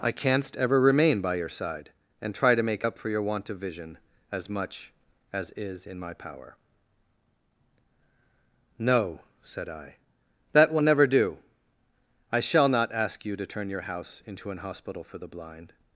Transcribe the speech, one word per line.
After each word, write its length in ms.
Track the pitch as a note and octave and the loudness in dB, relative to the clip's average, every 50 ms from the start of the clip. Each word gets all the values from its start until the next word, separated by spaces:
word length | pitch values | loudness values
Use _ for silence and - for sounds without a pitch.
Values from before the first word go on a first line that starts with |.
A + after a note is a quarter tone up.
| - | -2
I 80 | A#2+ | -2
canst 460 | A#2 - - C3+ C3 C#3 C3+ - - | -4 0 0 2 2 2 0 -4 -2
ever 240 | - C3 A#2+ C3+ C3+ | -2 0 2 4 6
remain 400 | C3 C3+ C3+ C#3+ D#3 D#3+ B2 G2+ | 6 6 6 6 4 4 4 2
by 140 | F#2 F2+ F2+ | 0 -2 -2
your 140 | F2+ E2+ D#2+ | -2 -4 -6
side, 420 | - - F#2+ E2+ D#2+ D2+ D2 - _ _ _ _ _ _ | -6 -6 -6 -6 -6 -8 -12 -18 _ _ _ _ _ _
and 140 | - G#2+ G2+ | -8 -8 -2
try 220 | - - B2+ A#2+ | 2 4 4 6
to 80 | A2+ A2+ | 4 2
make 240 | A2+ G#2+ G2+ - | 0 -2 -2 -2
up 120 | A#2 - | -4 -4
for 120 | - - A2 | -4 -6 -4
your 140 | G#2+ G#2+ | -2 -2
want 260 | G#2 G#2 G#2+ G2+ G2+ - | -2 -2 -2 -4 -4 -8
of 100 | G#2 F2+ | -8 -6
vision 400 | F#2+ F#2 D#2+ E2+ E2 D#2+ D#2+ - _ _ _ _ _ _ | -6 -8 -8 -8 -12 -14 -14 -18 _ _ _ _ _ _
as 180 | - F#2+ F2+ G2+ | -8 -8 -6 -4
much 440 | G#2 G2+ F#2+ - - - - - _ _ _ _ _ _ _ _ | -4 -4 -4 -6 -8 -16 -18 -20 _ _ _ _ _ _ _ _
as 180 | - G2 F2+ - - | -6 -6 -6 -6 -8
is 280 | G#2+ G#2+ G2 F#2 F2+ - | -8 -8 -8 -8 -10 -12
in 140 | F#2 F#2+ F2+ | -12 -10 -10
my 140 | F2+ F2 | -8 -10
power." 440 | E2+ - - E2 C#2+ C2+ B1+ B1 - _ _ _ _ _ _ _ _ _ _ _ _ _ _ _ _ _ _ _ _ _ _ _ _ _ _ _ _ _ _ _ _ _ _ _ _ _ _ _ _ _ _ _ _ - | -10 -10 -12 -14 -12 -12 -16 -18 -20 _ _ _ _ _ _ _ _ _ _ _ _ _ _ _ _ _ _ _ _ _ _ _ _ _ _ _ _ _ _ _ _ _ _ _ _ _ _ _ _ _ _ _ _ -2
"No," 440 | A2+ B2 B2+ A#2+ G#2 F2+ D#2+ D2+ - _ _ _ | 2 4 4 4 2 0 -6 -10 -16 _ _ _
said 260 | _ - - G2 F2 F2 | _ -12 -10 -10 -8 -8
I. 280 | D#2+ D#2 C#2+ C#2 - _ _ _ _ _ _ _ _ _ _ _ | -10 -12 -14 -16 -20 _ _ _ _ _ _ _ _ _ _ _
"That 180 | - D3+ D#3+ D#3 | 6 6 8 8
will 120 | D#3+ D#3 | 6 4
never 220 | D3 D3+ D3+ C#3 D3 | 6 6 8 6 6
do. 340 | C3 C3 C3 G#2+ F#2 D2+ - _ _ _ _ _ _ _ _ _ _ _ _ _ _ _ _ _ _ | 6 6 4 4 4 0 -8 _ _ _ _ _ _ _ _ _ _ _ _ _ _ _ _ _ _
I 80 | - A#2+ | -2 -2
shall 300 | A2+ - - D#3+ C#3+ C3+ | 0 4 4 4 6 6
not 260 | C3 A#2+ A#2 - A#2 | 4 2 2 0 0
ask 300 | A2+ A2 G2+ - - - | -2 -2 -2 -4 -8 -6
you 100 | G#2+ G2+ | -6 -4
to 120 | F#2+ G2 | -4 -6
turn 260 | - - G#2+ G#2 G2 | -6 -6 -6 -6 -4
your 180 | G2 F#2 F2+ G2 | -6 -6 -6 -6
house 320 | F2+ F2+ F2 - - - _ | -8 -8 -8 -10 -16 -16 _
into 240 | A2+ G2 F2+ - G#2 | -12 -12 -10 -8 -8
an 80 | F#2+ F2 | -8 -8
hospital 440 | F#2+ G2 F2+ - _ G#2 F#2+ F2+ E2 | -8 -10 -10 -10 _ -10 -10 -10 -12
for 140 | - - | -12 -12
the 100 | F2 F2 | -12 -12
blind. 460 | - E2+ F2 E2 E2 D#2+ D#2+ E2 E2+ _ _ _ _ _ | -12 -12 -12 -12 -12 -14 -16 -18 -20 _ _ _ _ _